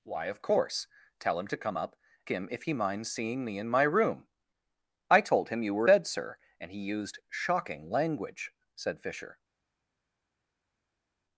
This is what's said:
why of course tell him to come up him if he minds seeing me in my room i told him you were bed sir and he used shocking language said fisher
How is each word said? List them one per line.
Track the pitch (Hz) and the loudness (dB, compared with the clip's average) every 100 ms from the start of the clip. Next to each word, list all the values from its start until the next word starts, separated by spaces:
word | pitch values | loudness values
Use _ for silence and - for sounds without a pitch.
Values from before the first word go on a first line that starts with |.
why | 113 85 | -6 -4
of | 85 101 | -4 -6
course | - 202 80 - - - _ _ | 2 2 2 -4 -8 -18 _ _
tell | - 85 | 0 0
him | 98 | -2
to | - | -4
come | 110 | -2
up | 85 90 _ _ _ - | -2 -4 _ _ _ -6
him | 98 98 | -6 -4
if | 120 | -6
he | - | -4
minds | 139 101 101 113 | 0 0 -2 -6
seeing | - 113 127 | -4 -4 -4
me | 123 98 | -4 -4
in | 113 | 2
my | 123 | 4
room | 147 185 196 71 - _ _ _ _ _ _ _ _ | 4 4 2 0 -12 _ _ _ _ _ _ _ _
i | 185 | 6
told | 208 113 82 | 6 2 2
him | 113 | -2
you | 107 | 0
were | 101 | 2
bed | 117 196 160 | 6 6 4
sir | - - - _ _ | -6 -8 -12 _ _
and | 87 | -12
he | 101 | -8
used | 98 104 101 - _ | -4 -4 -6 -10 _
shocking | - - 175 - 76 78 | -6 0 0 -2 -10 -2
language | 120 160 139 92 - - _ _ | 0 2 0 -6 -8 -14 _ _
said | - 104 82 | -6 -6 -4
fisher | 92 - - - _ _ _ _ _ _ _ _ _ _ _ _ _ _ _ _ _ _ _ | -8 -8 -14 -18 _ _ _ _ _ _ _ _ _ _ _ _ _ _ _ _ _ _ _